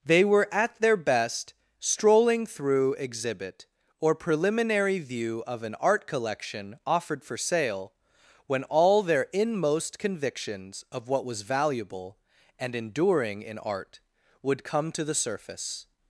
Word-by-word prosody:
They 165 +3 +7
were 205 0 +4
at 230 +3 +1
their 225 0 +5
best 115 - 0 0.3
strolling 225 +1 +5
through 135 -5 +1
exhibit 115 -8 -7 0.3
or 160 0 +3
preliminary 195 +5 +1
view 115 -7 -5
of 120 -2 -7
an 110 -1 -7
art 210 0 +2
collection 105 -2 -6
offered 160 -4 -1
for 120 - -9
sale, 100 - -1 0.5
when 135 -1 -1
all 180 +9 +5
their 165 -4 +2
inmost 185 -7 0
convictions 105 - -5
of 125 -2 -9
what 135 -1 -1
was 120 -4 -6
valuable 110 -7 -3 0.4
and 125 -1 -6
enduring 115 - 0
in 110 -1 -11
art 105 -3 -7 0.4
would 135 0 -1
come 155 +1 -2
to 160 0 -4
the 155 0 -3
surface. - - -3
140 Hz, 135 wpm, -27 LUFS, 115-185 Hz, 0.5 s, They